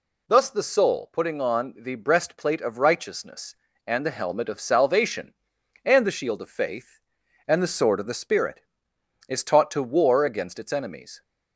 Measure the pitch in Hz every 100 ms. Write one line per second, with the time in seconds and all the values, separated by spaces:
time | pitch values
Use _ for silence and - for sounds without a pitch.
0 | _ _ _ 233 262 - - - 165 82
1 | - - 165 151 127 117 127 - 117 123
2 | 104 170 - - 151 156 120 113 147 170
3 | - - - - - - _ _ - 120
4 | 147 135 92 95 117 104 - 120 135 185
5 | 233 - - _ _ _ _ _ - 269
6 | 202 - 127 101 92 - 101 104 - _
7 | _ _ _ _ - 165 180 - 120 98
8 | 104 123 - 208 87 - _ _ _ _
9 | _ _ - 131 - 151 151 147 123 151
10 | 147 127 147 104 90 - - 143 120 69
11 | - - _ _ _